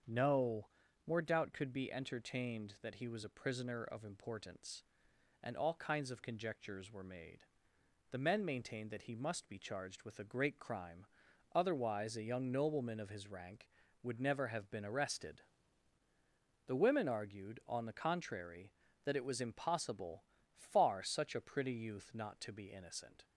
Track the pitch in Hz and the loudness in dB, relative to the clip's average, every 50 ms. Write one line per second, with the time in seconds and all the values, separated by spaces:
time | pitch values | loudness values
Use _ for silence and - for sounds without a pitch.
0 | _ - 113 120 131 143 143 135 127 120 113 107 101 - _ _ _ _ _ _ | _ 0 2 4 6 8 8 6 6 4 2 -2 -4 -8 _ _ _ _ _ _
1 | _ - 160 175 160 147 165 160 151 - - - 151 131 123 135 131 - - 131 | _ 2 2 2 4 6 4 4 4 2 0 -2 -2 0 2 0 0 0 0 -2
2 | 131 - 131 120 - - - 127 123 120 117 110 104 104 101 - - 110 107 - | -2 -2 -4 -4 -4 -2 -2 0 0 0 -2 -4 -4 -6 -8 -8 -8 -8 -6 -4
3 | 123 120 117 113 104 107 _ - - 139 127 123 123 123 120 117 113 - - 113 | -4 -4 -4 -4 -6 -8 _ -2 -2 0 0 0 -2 -2 -2 -2 -4 -4 -6 -8
4 | 107 104 98 - - 120 113 107 - 90 82 - - - - - _ _ _ _ | -8 -10 -12 -8 -6 -6 -6 -6 -6 -10 -14 -12 -10 -10 -12 -12 _ _ _ _
5 | _ _ _ _ _ _ _ _ - - 123 - 139 160 165 _ - - 151 151 | _ _ _ _ _ _ _ _ -8 -6 -2 2 0 0 0 _ 0 0 2 2
6 | 143 127 127 - - - 117 107 113 113 107 _ - - 101 95 95 104 113 98 | 2 -2 -6 -6 -4 -6 -6 -4 -4 -4 -4 _ -8 -8 -8 -8 -8 -10 -10 -10
7 | 95 92 92 87 82 82 87 - - _ _ _ _ _ _ _ _ _ _ _ | -10 -10 -10 -10 -12 -12 -14 -16 -20 _ _ _ _ _ _ _ _ _ _ _
8 | _ _ - 123 135 160 196 214 202 170 135 127 120 - 120 107 107 107 107 104 | _ _ -4 2 4 4 4 4 2 0 0 -2 -2 -4 -6 -6 -6 -6 -6 -8
9 | - - 117 110 131 160 175 - - _ 104 95 - - 107 95 92 92 - - | -6 -8 -6 -2 -2 -2 -2 -4 -6 _ -14 -12 -6 -6 -4 -4 -4 -6 -10 -10
10 | - 110 - - 104 104 - 127 135 147 - _ - - 117 95 90 85 82 90 | -12 -12 -10 -10 -10 -4 2 2 2 2 2 _ -6 -4 -4 -4 -4 -8 -10 -14
11 | 104 _ _ - - - - _ _ _ - 165 180 190 170 135 120 110 104 101 | -16 _ _ -20 -20 -20 -20 _ _ _ 2 4 4 4 2 4 2 2 2 2
12 | 107 113 113 117 110 113 123 127 131 127 123 135 147 156 151 147 123 117 110 107 | 0 0 -2 -4 -2 0 0 0 2 2 2 4 4 4 2 2 0 0 -2 -4
13 | 107 95 104 104 98 101 98 90 87 90 101 - - _ _ - - _ _ _ | -4 -6 -6 -10 -8 -10 -10 -10 -10 -12 -14 -16 -18 _ _ -20 -20 _ _ _
14 | - 123 113 113 127 139 143 135 135 113 110 110 98 - - 107 104 101 110 139 | -4 -4 -2 2 2 2 4 4 2 0 0 -4 -4 -2 -4 -4 -2 0 0 0
15 | 143 - - - - 80 - - - _ _ _ _ _ _ _ _ _ _ _ | 2 0 0 -4 -4 -10 -10 -14 -20 _ _ _ _ _ _ _ _ _ _ _
16 | _ _ _ _ _ _ _ _ _ _ _ _ _ - 131 131 185 240 285 294 | _ _ _ _ _ _ _ _ _ _ _ _ _ 0 4 6 6 6 6 6
17 | 202 139 120 107 107 98 98 101 95 101 110 - - - 117 120 117 113 107 - | 4 4 2 2 0 -4 -8 -10 -10 -10 -10 -12 -6 -2 -2 -2 -2 -2 -6 0
18 | - - 175 180 165 - 117 92 87 87 85 87 95 104 _ _ _ _ _ _ | 0 2 2 2 0 -4 -6 -6 -6 -8 -10 -12 -14 -16 _ _ _ _ _ _
19 | _ 139 139 139 123 139 131 117 127 117 107 - - 165 170 170 - - 113 92 | _ 0 0 0 0 0 0 0 -2 -2 -4 -2 2 2 2 2 2 -4 -4 -4
20 | 95 85 82 - _ _ _ _ _ _ _ - - - - 208 175 127 101 95 | -4 -8 -8 -10 _ _ _ _ _ _ _ -20 -20 6 8 10 10 10 6 2
21 | - - - - 151 - - 120 - - - 139 131 131 123 117 113 110 104 98 | -2 0 0 0 0 0 -2 -4 -4 0 0 0 2 2 0 -2 -2 -4 -4 -6
22 | - - - 113 110 104 - - - - 104 107 101 95 101 95 95 82 - - | -8 -8 -6 -4 -4 -4 -6 -8 -10 -10 -8 -8 -10 -8 -10 -10 -10 -8 -8 -8
23 | - - - - - _ _ | -8 -10 -18 -20 -20 _ _